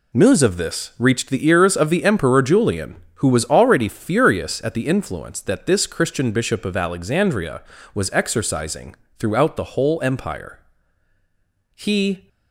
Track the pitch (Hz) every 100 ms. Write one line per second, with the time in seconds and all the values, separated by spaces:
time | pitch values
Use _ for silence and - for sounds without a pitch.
0 | _ 117 214 240 123 87 80 - - -
1 | 123 127 - 131 147 170 190 - 151 175
2 | 185 214 135 135 123 196 202 85 67 -
3 | - _ 135 123 117 156 254 170 104 -
4 | - 196 247 95 76 - 113 113 120 196
5 | - 87 58 - - 92 - 196 - -
6 | - - 127 104 - 107 95 92 85 87
7 | 87 156 202 117 80 57 - - - -
8 | 95 160 - 120 - 78 80 69 64 -
9 | _ _ 113 110 160 - 87 - 139 165
10 | 131 131 85 73 - - _ _ _ _
11 | _ _ _ _ _ _ _ _ - 208
12 | 196 196 _ _ _